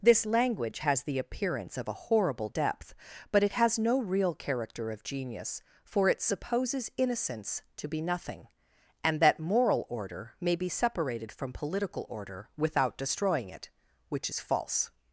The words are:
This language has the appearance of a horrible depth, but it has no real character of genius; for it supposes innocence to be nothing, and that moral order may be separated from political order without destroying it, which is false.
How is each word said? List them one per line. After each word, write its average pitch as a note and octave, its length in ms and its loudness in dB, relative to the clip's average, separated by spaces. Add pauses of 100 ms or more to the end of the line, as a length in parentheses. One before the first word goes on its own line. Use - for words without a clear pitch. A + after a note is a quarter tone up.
This A3 220 8
language G#3+ 540 0
has C#3+ 240 2
the C3+ 160 -2
appearance C3 580 -4
of A#2+ 100 -4
a - 220 -8
horrible D3+ 400 2
depth, - 480 -2 (380)
but G3+ 100 6
it G3+ 100 0
has A3+ 280 2
no A#3+ 200 2
real F#3+ 320 0
character A#2 600 -4
of G#2 100 -10
genius; B2 580 -8 (240)
for F#3+ 240 2
it - 120 2
supposes B3 760 -2
innocence - 680 -2 (160)
to D3+ 100 -8
be D#3 120 -4
nothing, E3+ 460 -4 (560)
and D#3+ 160 6
that D#3 220 6
moral F3 480 4
order G#2 520 -6
may F3 140 2
be F3 140 -2
separated C3 640 -2
from C3 200 -6
political D#3 600 -4
order G2 480 -10
without D3 400 0
destroying C#3 500 -2
it, - 220 -14 (400)
which - 200 -4
is - 120 -6
false. - 500 -2 (240)